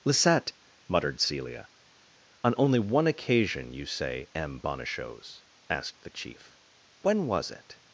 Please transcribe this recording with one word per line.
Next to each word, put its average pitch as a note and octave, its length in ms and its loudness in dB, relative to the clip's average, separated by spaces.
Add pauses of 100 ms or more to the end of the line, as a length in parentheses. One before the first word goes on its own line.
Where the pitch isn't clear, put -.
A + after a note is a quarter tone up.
"Lisette!" E3+ 500 4 (340)
muttered C#2+ 320 0
Celia. B1+ 480 -4 (760)
"On A#2 140 4
only C3 220 6
one A#2 280 2
occasion, G2 680 0
you C#2 120 -8
say, C2+ 480 -6
M. D2 260 -6
Bonnechose?" B1 840 -8 (260)
asked - 320 -6
the - 80 -14
chief. - 480 -16 (440)
"When G3 260 2
was F2+ 240 0
it?" - 260 -18 (160)